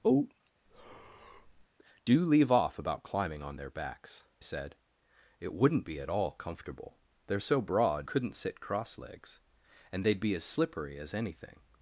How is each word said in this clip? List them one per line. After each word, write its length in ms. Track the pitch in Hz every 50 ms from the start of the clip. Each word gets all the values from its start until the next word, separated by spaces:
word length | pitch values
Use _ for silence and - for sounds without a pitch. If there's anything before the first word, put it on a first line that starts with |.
| -
"Oh, 260 | 220 254 285 - - _ _ _ _ _ _ _ _ _ - - - - - - - - - - - - - - - - - - _ _ _ - _ _ _ _
do 200 | 113 123 160 180
leave 260 | 165 151 151 143 123
off 280 | 123 104 85 76 - -
about 260 | 73 78 73 - -
climbing 380 | - - 98 98 82 78 73
on 160 | 73 71 71
their 120 | 69 69 69
backs," 540 | _ - 76 67 62 _ - - - - _ _ _ _
said. 360 | - - - 73 69 69 - _ _ _ _ _ _ _ _ _ _ _ _ _
"It 160 | 87 80 -
wouldn't 320 | 90 123 147 165 120 -
be 120 | - 78 71
at 120 | 69 -
all 220 | 87 104 98 76 -
comfortable 680 | - - 87 85 - - - 71 - - - _ _ _ _ _ _ _
they're 140 | - 98 101
so 200 | - - 147 135
broad, 480 | 104 90 90 104 117 95 76 76
couldn't 320 | 73 71 - 139 123 110 -
sit 240 | - - 92 - -
cross 400 | - - 101 104 113 - - -
legs, 400 | 67 - - - - - - - _ _ _ _ _ _ _ - - -
and 120 | - 95 95
they'd 140 | 107 107 95
be 160 | 110 107 95
as 80 | 85
slippery 560 | - - - - 160 160 - - 76 69 71 71
as 160 | 76 76 -
anything. 460 | 104 117 95 80 - - - - - _ _ _ _